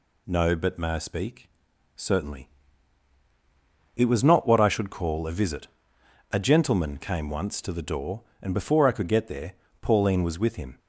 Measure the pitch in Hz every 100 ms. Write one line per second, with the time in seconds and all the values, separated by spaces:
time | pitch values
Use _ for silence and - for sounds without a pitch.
0 | _ _ - 87 85 85 92 - 82 80
1 | - 82 104 - _ _ _ _ _ -
2 | - 95 73 69 - _ _ _ _ _
3 | _ _ _ _ _ _ _ _ _ -
4 | 120 117 135 165 123 113 104 - 98 -
5 | 85 78 80 85 98 73 - _ _ _
6 | _ _ _ 123 104 160 156 104 76 71
7 | - 87 76 73 98 - - 85 76 76
8 | 73 107 _ _ 95 95 - 156 135 117
9 | 85 107 - 71 85 - _ _ - 110
10 | 101 92 87 82 113 - 65 -